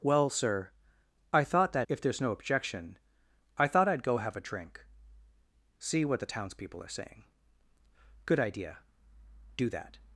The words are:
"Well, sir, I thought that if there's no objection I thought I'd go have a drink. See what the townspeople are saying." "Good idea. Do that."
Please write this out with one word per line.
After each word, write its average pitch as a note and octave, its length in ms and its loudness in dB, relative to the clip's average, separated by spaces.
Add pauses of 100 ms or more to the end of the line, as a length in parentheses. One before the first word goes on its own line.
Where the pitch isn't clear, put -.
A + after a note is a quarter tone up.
"Well, C#3+ 280 4
sir, G2+ 400 -2 (600)
I D3+ 120 6
thought F#3 300 2
that B2+ 140 0
if C#3 120 -2
there's C3+ 220 0
no B2 100 0
objection F#2+ 680 -4 (600)
I C#3+ 100 4
thought F#3 200 4
I'd D#3+ 160 0
go A#2+ 140 2
have G#2+ 180 -4
a G2 40 -6
drink. - 460 -12 (920)
See D#3+ 280 -2
what C3+ 140 0
the - 120 -8
townspeople F#2 500 -10
are F#2 60 -14
saying." - 380 -14 (960)
"Good D#3 160 2
idea. G2 380 -4 (760)
Do B2 140 0
that." - 280 -10 (180)